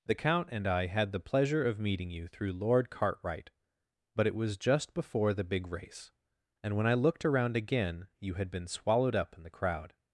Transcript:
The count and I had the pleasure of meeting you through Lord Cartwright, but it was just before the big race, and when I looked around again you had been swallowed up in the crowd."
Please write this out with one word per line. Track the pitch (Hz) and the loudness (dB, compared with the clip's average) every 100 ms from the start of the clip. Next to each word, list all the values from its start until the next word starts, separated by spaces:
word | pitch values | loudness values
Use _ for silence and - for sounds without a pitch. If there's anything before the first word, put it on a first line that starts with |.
The | - | -2
count | - 151 175 - | 0 2 0 -2
and | 113 98 | -2 0
I | 90 90 | 2 0
had | 107 104 | 0 0
the | 98 | -2
pleasure | - 135 139 156 | 0 2 2 2
of | 120 107 | 0 0
meeting | 104 95 90 | -2 -2 -4
you | 82 82 | -8 -10
through | - 101 | -4 -4
Lord | 90 107 127 120 | -2 2 2 2
Cartwright, | - 101 - 90 80 - _ _ _ _ _ _ | -2 -2 -2 -6 -6 -12 _ _ _ _ _ _
but | - 107 | 0 0
it | |
was | 101 110 101 | 0 -2 0
just | 123 147 - | 2 2 0
before | - - 117 104 | -8 -4 0 2
the | 98 | 0
big | 90 95 90 | -2 -2 -4
race, | 82 - - - _ _ _ _ _ | -10 -10 -18 -20 _ _ _ _ _
and | 107 | -2
when | 104 110 | 2 4
I | |
looked | 123 147 - | 4 4 2
around | 165 135 120 | 2 2 2
again | 117 110 131 92 85 92 _ | 0 0 0 0 -4 -12 _
you | 98 | -6
had | 87 95 | -4 -4
been | 92 87 | -4 -8
swallowed | - - 117 131 | -4 2 2 4
up | 107 82 - | 0 -4 -10
in | |
the | 82 | -18
crowd." | - 92 80 80 _ _ | -4 -2 -2 -8 _ _